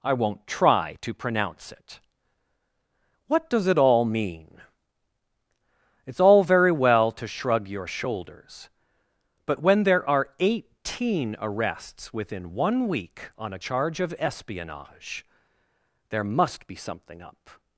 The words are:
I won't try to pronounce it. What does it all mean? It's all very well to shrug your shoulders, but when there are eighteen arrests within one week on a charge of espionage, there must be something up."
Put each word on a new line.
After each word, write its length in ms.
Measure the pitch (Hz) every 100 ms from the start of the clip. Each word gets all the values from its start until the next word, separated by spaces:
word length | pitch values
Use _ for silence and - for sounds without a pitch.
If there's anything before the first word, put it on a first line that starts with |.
I 100 | 135
won't 340 | 131 107 101 -
try 500 | - 170 107 80 78
to 120 | -
pronounce 580 | 110 123 110 98 80 -
it. 280 | - - - _ _ _ _ _ _ _ _ _ _ _ _ _
What 240 | 320 320
does 160 | 233 185
it 100 | 165
all 260 | 135 120
mean? 560 | 117 113 101 82 78 85 - _ _ _ _ _ _ _ _ _ _ _ _ _ -
It's 120 | 127
all 240 | 185 202
very 280 | 180 185 180
well 400 | 160 127 117 113
to 160 | - 113
shrug 400 | - 127 113 98
your 180 | 98
shoulders, 840 | 90 - 139 101 82 76 - - - _ _ _ _ _ _ _
but 160 | - 139
when 220 | 165 202
there 240 | 196 185 156
are 200 | 143 135 _
eighteen 960 | 185 226 - _ - - 240 185 113 104
arrests 720 | 107 104 113 - - - -
within 440 | 110 104 98 90
one 320 | 92 170 247 240
week 420 | 143 85 - - -
on 160 | 110
a 60 | 92
charge 420 | - 131 156 160
of 160 | 180 170
espionage, 1040 | 160 - - 92 82 73 73 - - - _ _ _ _ _ _ _ _ _
there 120 | 110
must 420 | 104 127 175 -
be 120 | - 90
something 440 | - 85 - 85
up." 400 | 85 _ _ _ _